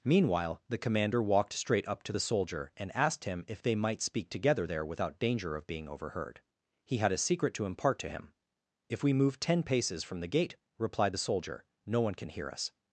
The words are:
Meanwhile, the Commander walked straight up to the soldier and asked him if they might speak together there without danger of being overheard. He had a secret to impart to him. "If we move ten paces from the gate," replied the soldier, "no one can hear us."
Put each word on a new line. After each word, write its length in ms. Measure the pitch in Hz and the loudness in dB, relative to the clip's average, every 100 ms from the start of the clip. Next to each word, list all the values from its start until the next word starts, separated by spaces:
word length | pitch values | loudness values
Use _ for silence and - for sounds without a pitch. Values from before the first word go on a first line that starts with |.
Meanwhile, 580 | 120 185 147 87 85 82 _ | 6 6 6 2 0 -6 _
the 120 | 117 | -4
Commander 420 | 123 107 107 120 | 2 2 4 2
walked 320 | 104 98 104 | 4 4 2
straight 340 | - - 107 - | -4 2 0 2
up 140 | 101 | -6
to 100 | - | -4
the 100 | 104 | -4
soldier 500 | - 110 90 76 69 - | 0 0 0 -4 -8 -8
and 180 | 98 | -6
asked 300 | - 156 - | 0 0 0
him 200 | - 90 - | -6 -6 -8
if 120 | 107 | -4
they 140 | 123 | 0
might 260 | 107 110 110 | 0 0 -2
speak 280 | - 117 87 | -4 -4 -6
together 360 | 92 123 151 | 0 2 2
there 220 | 85 80 | 0 -4
without 340 | 78 82 82 76 | -4 -4 -4 -2
danger 360 | 117 120 90 | 0 0 -2
of 120 | 76 76 | -6 -6
being 200 | 80 76 | -10 -8
overheard. 540 | 73 78 87 71 - _ _ _ _ | -10 -8 -6 -8 -10 _ _ _ _
He 120 | _ 120 | _ 2
had 140 | 104 | 2
a 60 | 90 | 2
secret 360 | - 175 143 | 0 2 0
to 100 | - | 0
impart 340 | 101 92 139 127 | -4 0 0 0
to 100 | - | -6
him. 240 | 78 - _ _ _ _ _ _ | -8 -12 _ _ _ _ _ _
"If 140 | 117 | 0
we 80 | 143 | 2
move 280 | 135 139 135 | 4 2 2
ten 240 | - 170 | 0 0
paces 400 | - 131 - 82 | 2 0 0 -6
from 180 | - 90 | -6 -6
the 120 | 87 | 0
gate," 220 | 139 175 - _ _ | 0 0 -6 _ _
replied 380 | 113 - 101 | -4 2 2
the 60 | 92 | 2
soldier, 460 | - 98 82 62 _ _ - | 0 -2 -2 -10 _ _ -2
"no 140 | 117 | 0
one 140 | 113 | 0
can 160 | 92 80 | -2 -8
hear 200 | - 71 | -8 -8
us." 220 | 58 - _ _ | -8 -10 _ _